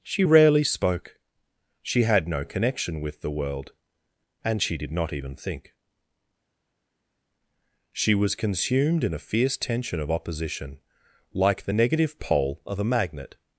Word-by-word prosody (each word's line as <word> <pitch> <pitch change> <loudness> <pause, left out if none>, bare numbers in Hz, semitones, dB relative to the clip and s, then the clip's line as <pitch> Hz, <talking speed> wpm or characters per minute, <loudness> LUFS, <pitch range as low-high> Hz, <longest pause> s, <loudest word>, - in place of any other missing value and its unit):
She 195 - 0
rarely 155 -4 +8
spoke, 90 -9 -1 0.7
she 120 - +3
had 105 -7 +3
no 70 -4 -3
connection 110 - -2
with 75 0 -8
the 75 - -3
world. 70 -2 -5 0.7
And 110 -2 -1
she 85 - 0
did 75 +1 -8
not 85 -2 -2
even 70 -2 -7
think. - - -9 2.2
She 105 - +3
was 100 0 +1
consumed 130 - +1
in - - 0
a 75 - -5
fierce 130 +5 0
tension 115 -8 -3
of 75 - -5
opposition, 80 -4 -5 0.5
like 95 +1 +1
the 100 - -2
negative 155 +8 +2
pole 70 +1 0
of 100 0 -6
a 100 - 0
magnet. 90 - -2
95 Hz, 140 wpm, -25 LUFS, 75-120 Hz, 2.2 s, rarely